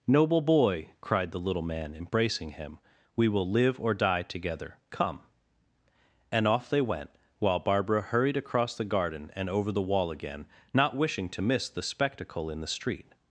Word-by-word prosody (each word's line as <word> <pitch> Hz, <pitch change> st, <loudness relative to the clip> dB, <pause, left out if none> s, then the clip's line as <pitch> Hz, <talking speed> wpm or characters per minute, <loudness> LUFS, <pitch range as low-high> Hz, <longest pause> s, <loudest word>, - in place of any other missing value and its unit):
"Noble 155 Hz, +5 st, +6 dB
boy!" 145 Hz, -, +4 dB
cried -, -, 0 dB
the -, -, -5 dB
little 90 Hz, -1 st, -2 dB
man, 80 Hz, -2 st, -5 dB
embracing 85 Hz, 0 st, -1 dB
him. 75 Hz, +1 st, -12 dB, 0.4 s
"We 115 Hz, -1 st, +5 dB
will 100 Hz, -4 st, +1 dB
live 125 Hz, +6 st, +3 dB
or 115 Hz, -1 st, +1 dB
die 90 Hz, -3 st, +2 dB
together. 85 Hz, -3 st, -7 dB
Come!" -, -, -2 dB, 1.1 s
And 110 Hz, -1 st, +3 dB
off 120 Hz, +3 st, +2 dB
they 145 Hz, -, +4 dB
went, 90 Hz, -, -3 dB, 0.3 s
while 95 Hz, -4 st, +2 dB
Barbara 100 Hz, +2 st, +2 dB
hurried 125 Hz, +7 st, +1 dB
across 120 Hz, -3 st, 0 dB
the 115 Hz, -, -3 dB
garden 85 Hz, -7 st, -2 dB
and 95 Hz, 0 st, -3 dB
over 105 Hz, +3 st, 0 dB
the 100 Hz, 0 st, 0 dB
wall 95 Hz, -2 st, +1 dB
again, 75 Hz, -1 st, -9 dB, 0.3 s
not 135 Hz, 0 st, +4 dB
wishing 140 Hz, -, -1 dB
to 95 Hz, -, -5 dB
miss 125 Hz, +4 st, +1 dB
the 90 Hz, -, -7 dB
spectacle 135 Hz, -, -3 dB
in 80 Hz, 0 st, -7 dB
the 80 Hz, -, -8 dB
street. -, -, -4 dB
100 Hz, 175 wpm, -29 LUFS, 85-120 Hz, 1.1 s, Noble